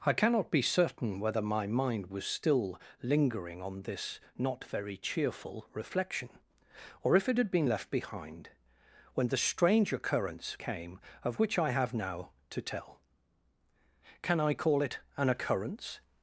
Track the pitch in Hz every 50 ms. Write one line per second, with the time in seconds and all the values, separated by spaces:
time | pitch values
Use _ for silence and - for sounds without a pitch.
0 | - 147 131 - 214 233 240 226 170 - - 147 117 - - - 175 147 - -
1 | 127 110 98 98 104 110 107 113 104 104 107 107 101 101 110 127 135 127 117 107
2 | 90 90 95 98 92 - - - - 165 143 127 104 95 90 - - - - _
3 | - 123 143 151 147 127 113 104 87 85 87 90 92 98 95 95 95 110 101 -
4 | - - - - - - _ - 123 135 127 123 - - - 107 101 104 98 92
5 | - - - 165 151 127 - - - - - 110 - - - 107 - - - 180
6 | 185 - - - 123 - - - _ _ _ _ _ _ - - - - - -
7 | - 127 151 196 - - 247 247 240 185 - 170 151 127 113 - - _ - 123
8 | - - 113 95 78 78 80 82 80 - - _ _ _ _ _ _ _ - -
9 | - - _ - 127 117 135 127 - - - - 175 175 208 226 208 - - 110
10 | - - - 123 101 90 80 78 - - - - - - 107 85 85 87 92 -
11 | - - - - - 123 117 - 220 214 - - 165 143 123 135 127 117 123 110
12 | 98 95 90 87 90 - _ _ _ _ - 127 - - - 85 - - - _
13 | _ _ _ _ _ _ _ _ _ _ _ _ _ _ _ _ _ _ _ _
14 | _ - - _ - - 175 165 151 151 147 - - 165 147 143 143 131 - -
15 | - _ _ - 139 131 123 - - - 120 95 101 127 202 - - - - -
16 | _ _ _ _